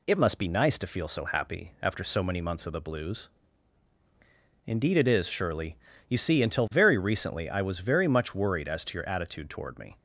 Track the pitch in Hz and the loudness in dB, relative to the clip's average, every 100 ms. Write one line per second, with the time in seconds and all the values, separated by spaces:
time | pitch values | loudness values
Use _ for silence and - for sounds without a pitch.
0 | - 196 113 - 92 92 143 - 92 92 | 0 4 4 2 0 2 2 2 -2 -4
1 | 78 - 71 73 69 87 87 - 95 - | -4 -6 -2 -2 -2 -8 -10 -4 -4 -2
2 | - 104 92 90 85 85 - 80 78 78 | -2 0 0 -2 -2 -4 -6 -6 -6 -6
3 | 80 110 - _ _ _ _ _ _ _ | -6 -8 -10 _ _ _ _ _ _ _
4 | _ _ _ _ _ _ - 113 143 175 | _ _ _ _ _ _ -4 0 2 4
5 | 123 110 85 - 87 78 80 - - - | 4 4 2 -4 -4 -4 -6 -10 -20 -20
6 | _ - - 156 113 135 113 143 208 113 | _ 0 4 4 4 2 2 4 6 6
7 | 98 110 - 80 82 98 98 87 95 160 | 2 0 -2 -6 -4 -2 -2 -2 0 2
8 | 185 123 - 95 101 87 73 80 - 90 | 4 2 0 0 0 0 -2 -6 -6 -8
9 | - 92 85 - 73 - 69 58 53 - | -4 -4 -4 -8 -10 -10 -10 -12 -16 -16